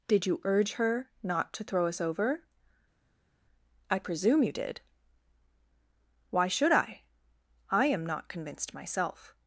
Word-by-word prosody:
"Did 205 -5 +4
you 185 - 0
urge 200 +2 +3
her 235 +3 0
not 175 -4 -1
to 215 - -6
throw 180 -4 +1
us 170 +1 -4
over? 215 - -1 1.4
I 190 - +3
presume 205 - +3
you 235 - +2
did." - - -6 1.5
"Why 180 0 +3
should 280 - +3
I? - - +3 0.7
I - - +5
am 185 - +1
not 155 -2 -4
convinced 155 -5 -7
myself." - - -4
195 Hz, 135 wpm, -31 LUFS, 175-230 Hz, 1.5 s, I